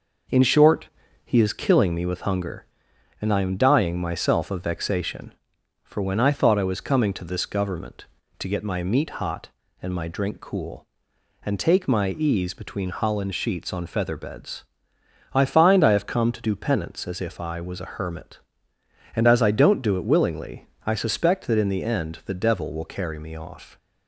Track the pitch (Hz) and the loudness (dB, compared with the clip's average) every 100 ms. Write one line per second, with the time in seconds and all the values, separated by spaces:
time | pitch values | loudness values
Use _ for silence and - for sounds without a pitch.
0 | _ _ _ 131 127 151 151 151 - _ | _ _ _ 2 4 6 6 6 -6 _
1 | _ _ _ 120 107 - - 170 95 85 | _ _ _ 4 4 0 2 4 4 0
2 | 87 87 - 92 85 52 _ _ _ _ | -2 -2 -2 -2 -4 -10 _ _ _ _
3 | _ _ 110 101 92 95 127 139 87 87 | _ _ -2 0 0 2 4 4 2 0
4 | 87 85 - 98 80 92 87 85 - 92 | -2 -2 0 0 -2 -4 -4 -4 -2 -2
5 | 80 - - _ _ _ _ _ _ - | -4 -10 -14 _ _ _ _ _ _ -6
6 | 95 98 131 143 127 104 92 92 - 131 | -2 2 0 2 2 4 0 -4 -2 0
7 | 107 95 85 90 - 101 101 87 65 - | 0 -4 -8 -6 -4 -4 -4 -4 -8 -16
8 | - _ _ _ 95 95 104 90 90 120 | -20 _ _ _ -4 -4 -2 -4 0 0
9 | 160 - 87 85 - _ _ _ 92 90 | -2 -4 -6 -6 -12 _ _ _ -6 -4
10 | 85 85 101 - - 98 80 - _ _ | -4 -2 -4 -4 -8 -6 -6 -12 _ _
11 | _ _ _ _ - 101 156 185 160 110 | _ _ _ _ -6 -2 2 2 2 0
12 | 98 95 156 107 90 - 104 101 92 - | 0 0 0 0 -2 -6 -8 -6 -6 -2
13 | 107 107 98 - 120 87 - 90 87 110 | -2 0 -2 -4 -4 -4 -4 -6 -4 -4
14 | 87 78 71 65 - - _ _ _ _ | -4 -6 -8 -12 -14 -16 _ _ _ _
15 | _ _ _ 131 139 160 175 196 135 104 | _ _ _ 0 4 6 6 6 6 4
16 | - 123 117 - 110 101 - 127 82 - | 2 0 0 0 -4 -2 0 0 -2 -8
17 | - 90 90 - 85 85 87 90 - - | -8 -6 -6 -6 -6 -6 -6 -8 -10 -6
18 | 92 82 - - _ _ _ _ _ _ | -6 -6 -12 -20 _ _ _ _ _ _
19 | - - 117 120 110 107 151 160 113 92 | -8 2 4 6 4 6 4 4 0 0
20 | 90 165 107 78 58 - - _ - 110 | 2 2 2 -2 -8 -12 -16 _ -4 -2
21 | 113 - 165 190 - 110 101 95 85 107 | -2 0 0 0 0 2 2 0 -2 -2
22 | 80 80 - 92 110 98 76 78 78 - | -4 -8 -8 -2 0 0 -2 -6 -6 -6
23 | 87 78 78 80 80 85 - - _ _ | -6 -6 -8 -10 -10 -14 -20 -20 _ _